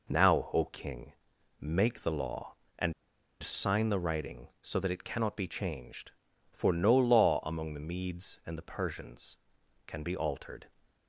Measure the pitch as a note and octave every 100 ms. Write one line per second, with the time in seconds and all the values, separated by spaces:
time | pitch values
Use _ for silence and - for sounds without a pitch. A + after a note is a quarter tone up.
0 | _ D2+ F#2 D#2 - D#2+ D#2+ - D2+ B1
1 | A#1+ - _ _ _ _ D2 E2+ A#2 -
2 | - D#2 C2 A1+ - - _ - E2+ -
3 | _ _ _ _ - - G#2 G2+ A2 G2
4 | E2+ D#2+ D2 B1 C2 _ - F#2+ F2 F2+
5 | - A#2 A2 - F#2 - F#2+ C#2+ A#1+ -
6 | - _ _ _ _ - G2+ E2+ G2 C3
7 | B2 A#2+ F#2 D2+ - E2 D#2+ D2 D2+ F2+
8 | F#2 F2 - - - E2 - - F2+ D#2+
9 | A#1+ A#1+ - - _ _ _ _ - D#2
10 | D#2 F#2 D#2 C#2 - A#1+ - _ _ _